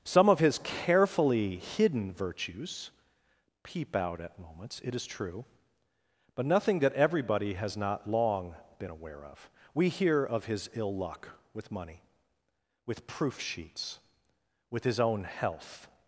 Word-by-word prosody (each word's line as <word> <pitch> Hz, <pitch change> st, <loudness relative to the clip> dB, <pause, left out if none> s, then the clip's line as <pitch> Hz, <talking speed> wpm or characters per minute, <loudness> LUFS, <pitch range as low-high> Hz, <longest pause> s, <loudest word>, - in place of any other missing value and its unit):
Some 185 Hz, +3 st, +8 dB
of 195 Hz, -5 st, +8 dB
his 155 Hz, -3 st, +5 dB
carefully 155 Hz, -, +3 dB
hidden 120 Hz, -, +1 dB
virtues 90 Hz, -1 st, -6 dB, 0.7 s
peep -, -, -7 dB
out 90 Hz, -3 st, -1 dB
at 85 Hz, +3 st, -13 dB
moments, 90 Hz, +6 st, -13 dB
it 125 Hz, 0 st, -5 dB
is 125 Hz, -, -4 dB
true, -, -, -8 dB, 0.9 s
but 125 Hz, -, -3 dB
nothing 200 Hz, +4 st, +4 dB
that 135 Hz, -2 st, +4 dB
everybody 130 Hz, -, +2 dB
has 105 Hz, +2 st, -5 dB
not 105 Hz, 0 st, -3 dB
long 105 Hz, -6 st, 0 dB, 0.2 s
been 95 Hz, -3 st, -9 dB
aware 80 Hz, -3 st, -14 dB
of. -, -, -19 dB, 0.2 s
We 175 Hz, +4 st, +4 dB
hear 165 Hz, -6 st, +3 dB
of 115 Hz, -4 st, -3 dB
his 105 Hz, -5 st, -5 dB
ill 105 Hz, -4 st, -3 dB
luck 90 Hz, -4 st, -7 dB, 0.2 s
with -, -, -12 dB
money, 85 Hz, -1 st, -10 dB, 0.8 s
with -, -, -7 dB
proof -, -, -3 dB
sheets, -, -, -6 dB, 0.7 s
with 120 Hz, 0 st, -5 dB
his 125 Hz, -1 st, +1 dB
own 110 Hz, -5 st, +2 dB
health. -, -, -6 dB
110 Hz, 140 wpm, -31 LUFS, 95-150 Hz, 0.9 s, Some